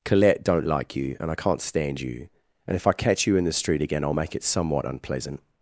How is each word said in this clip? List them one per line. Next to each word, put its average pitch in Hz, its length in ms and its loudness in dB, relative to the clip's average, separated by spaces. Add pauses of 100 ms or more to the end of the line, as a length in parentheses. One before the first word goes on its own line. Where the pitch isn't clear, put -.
Colette 101 400 4
don't 85 220 2
like 76 300 -2
you 67 240 -4
and 82 100 -4
I 80 60 -2
can't 87 280 0
stand 71 380 -4
you, 64 280 -8 (380)
and 95 100 -2
if 95 120 0
I 98 40 6
catch - 360 2
you 98 80 4
in 90 80 4
the 82 80 2
street 78 300 0
again 76 220 -2
I'll 76 100 -2
make 78 240 -2
it - 80 -8
somewhat 78 420 0
unpleasant. 67 560 -6 (200)